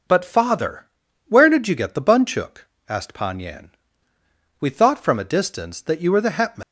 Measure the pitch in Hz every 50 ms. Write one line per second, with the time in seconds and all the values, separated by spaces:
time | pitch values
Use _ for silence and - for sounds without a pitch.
0 | _ _ 185 180 180 - - 226 233 247 233 165 110 80 - - _ _ _ _
1 | _ _ _ _ _ _ 214 247 302 320 320 294 220 202 170 117 104 92 _ 151
2 | 131 - 220 254 254 - - - 80 - _ - _ _ _ _ _ _ 107 101
3 | - - _ - 107 95 95 92 90 85 73 67 71 85 _ _ _ _ _ _
4 | _ _ _ _ _ _ _ _ _ _ _ _ - 139 135 - 220 247 - -
5 | - - 131 104 95 92 151 185 196 - - - 85 85 87 - _ - 160 160
6 | 175 175 196 208 214 226 151 180 233 214 - - - _